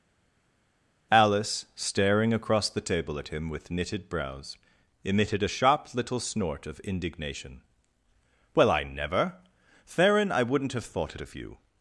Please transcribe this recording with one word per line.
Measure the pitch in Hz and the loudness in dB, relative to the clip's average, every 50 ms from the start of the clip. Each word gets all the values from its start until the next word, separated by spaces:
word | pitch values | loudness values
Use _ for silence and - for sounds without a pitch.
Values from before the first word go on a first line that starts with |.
| _ _ _ _ _ _ _ _ _ _ _ _ _ _ _ _ _ _ _ _ _ _ | _ _ _ _ _ _ _ _ _ _ _ _ _ _ _ _ _ _ _ _ _ _
Alice, | 110 110 107 104 101 101 107 - - - - _ _ | 6 8 8 6 4 0 0 -4 -6 -8 -10 _ _
staring | - - - - 101 98 98 104 107 110 113 | -8 -8 -4 0 2 4 4 4 4 4 2
across | 113 107 - - 110 107 98 - | 0 0 0 2 2 2 2 0
the | - 104 | -4 -6
table | - - 98 85 76 78 76 | -2 0 -2 -2 -2 -2 -6
at | 71 67 - | -8 -6 -6
him | 80 78 80 80 | -8 -6 -6 -6
with | 78 73 - - | -6 -8 -6 -6
knitted | 87 87 87 - - 92 - | -4 -4 -2 -4 -6 -8 -8
brows, | _ - 82 71 67 65 69 71 - - _ _ _ _ _ _ _ _ _ _ | _ -6 -4 -4 -6 -8 -12 -14 -16 -18 _ _ _ _ _ _ _ _ _ _
emitted | 95 98 104 104 - 107 98 | 0 2 2 2 2 0 -2
a | 101 | -2
sharp | 90 - - 139 131 147 147 - - - | -2 0 2 4 4 4 4 -2 -6 -6
little | 123 117 - 127 120 | -6 -4 -2 -4 -6
snort | - - - 113 98 82 71 69 - | -6 -6 -4 -4 -4 -4 -4 -6 -10
of | 78 73 - | -14 -14 -10
indignation. | - 101 95 90 82 85 78 - 76 71 69 - - 67 64 64 _ _ _ _ _ _ _ _ _ _ _ _ _ _ _ _ _ _ _ | -8 -6 -4 -4 -4 -6 -6 -6 -8 -8 -8 -10 -12 -14 -18 -20 _ _ _ _ _ _ _ _ _ _ _ _ _ _ _ _ _ _ _
"Well, | 165 139 107 | 4 6 6
I | 85 73 71 | 4 2 0
never! | 69 67 69 73 73 87 104 151 185 - - _ _ _ _ _ _ _ _ _ | -4 -6 -6 -4 0 0 0 0 0 -4 -12 _ _ _ _ _ _ _ _ _
Theron, | - - - 175 202 208 208 208 190 | -8 0 2 4 4 4 4 2 2
I | - 123 123 | 0 0 0
wouldn't | 117 135 143 135 131 - | 2 0 -2 -2 -2 -6
have | 120 - | -6 -8
thought | - - 92 80 76 | -4 -4 -4 -4 -4
it | - - | -6 -12
of | 73 - - | -12 -12 -12
you!" | 65 57 52 53 _ _ _ _ _ | -14 -14 -14 -16 _ _ _ _ _